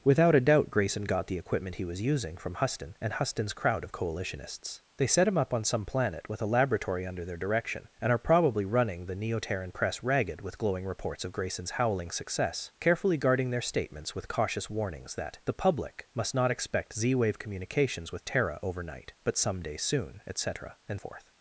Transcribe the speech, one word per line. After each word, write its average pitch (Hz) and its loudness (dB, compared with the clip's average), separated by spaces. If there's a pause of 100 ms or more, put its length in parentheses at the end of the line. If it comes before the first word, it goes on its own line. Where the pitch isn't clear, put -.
"Without 160 8
a 139 8
doubt 147 6
Grayson 104 2
got 95 0
the 92 -2
equipment 90 -2
he 95 -4
was 87 -4
using 110 0
from 85 -8
Huston - -4
and 107 -2
Huston's - -2
crowd 110 0
of - -12
coalitionists. - -6 (160)
They 139 2
set 175 6
him 196 2
up 135 2
on 113 0
some 107 0
planet 107 -2
with - -6
a 110 0
laboratory 107 2
under 90 -6
their 87 -6
direction, 101 -2 (140)
and 113 4
are 120 6
probably 139 4
running 98 2
the 92 -4
Neoterran 104 -2
Press - -2
ragged 113 0
with 92 -6
glowing 95 0
reports 90 -4
of 92 -4
Grayson's 92 -4
howling 98 0
success - -4
carefully 170 2
guarding 131 2
their 123 -2
statements - -4
with 92 -6
cautious - -2
warnings 92 -4
that - -6
The 113 0
Public 123 0
must 113 -2
not 127 4
expect - -2
Z 117 2
wave 117 4
communications 98 -2
with - -8
Terra 95 0
overnight, 85 -6 (120)
but 113 0
someday 90 -2
soon 90 -4
et - -6
cetera, - -6 (100)
and 101 -4
forth." - -12